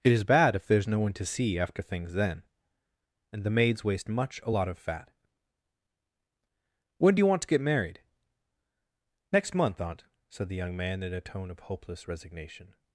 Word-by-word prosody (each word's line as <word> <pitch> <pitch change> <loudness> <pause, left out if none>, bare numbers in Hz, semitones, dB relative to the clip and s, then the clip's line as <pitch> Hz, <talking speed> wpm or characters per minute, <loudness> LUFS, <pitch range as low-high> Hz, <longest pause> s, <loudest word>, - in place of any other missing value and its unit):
It 125 - +8
is 115 -3 +4
bad 100 - +7
if 95 - -5
there's 105 -1 +3
no 105 -1 +1
one 105 -1 0
to 95 +1 -8
see 100 -3 -1
after 90 +3 -3
things 85 -3 -8
then; 95 -4 -1 0.9
and 105 -2 -9
the 105 - -1
maids 115 -1 +3
waste 105 0 -2
much 125 +4 -3
a 115 - -3
lot 95 -5 +1
of 90 - -9
fat." - - -8 1.9
"When 190 +3 +7
do 205 - +4
you 200 - +7
want 190 -3 +4
to - - -4
get 150 -3 +4
married?" 145 -3 -1 1.3
"Next 200 -1 +3
month, 160 - 0
aunt," 85 -1 -8 0.2
said 100 - -7
the 95 - -6
young 90 -1 -6
man 95 +1 -4
in 90 - -6
a 90 - -5
tone 95 +1 -11
of 90 - -14
hopeless 90 -2 -11
resignation. 85 -2 -13
100 Hz, 190 wpm, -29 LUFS, 90-115 Hz, 1.9 s, It